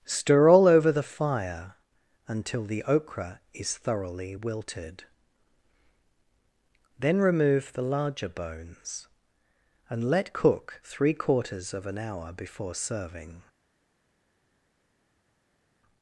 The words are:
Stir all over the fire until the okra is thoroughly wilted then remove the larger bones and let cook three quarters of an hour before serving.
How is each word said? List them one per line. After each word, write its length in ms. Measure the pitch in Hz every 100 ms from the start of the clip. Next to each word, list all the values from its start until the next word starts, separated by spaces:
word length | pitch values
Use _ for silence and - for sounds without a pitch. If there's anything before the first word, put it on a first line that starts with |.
Stir 440 | - - - 143 156
all 180 | 180 190
over 240 | 165 160
the 120 | 147
fire 720 | 139 - 147 127 92 85 90 _ _ _ _ _ -
until 380 | 110 - 123
the 180 | 104 107
okra 560 | - 151 - - 90 - _
is 240 | - - -
thoroughly 580 | - 107 92 90 92
wilted 720 | 98 117 110 - - 82 90 - _ _ _ _ _ _ _ _ _ _ _ _ _ _ _ _ _ _ -
then 200 | 139 190
remove 540 | 196 170 147 139 -
the 80 | -
larger 460 | 127 143 147 139 95
bones 800 | 90 85 80 85 85 - - - _ _ _ _ _ _ _ _
and 140 | 117
let 320 | 117 170 202
cook 480 | - 151 90 - -
three 320 | - - 143
quarters 600 | 156 - 127 - 98 92
of 120 | 98 98
an 120 | 101
hour 340 | 110 95 82
before 400 | 87 95 - 98
serving. 680 | 85 - 110 87 85 80 85 _ _ _ _ _ _ _ _ _ _ _ _ _ _ _ _ _ _ _ _ _ _ _ _ _ _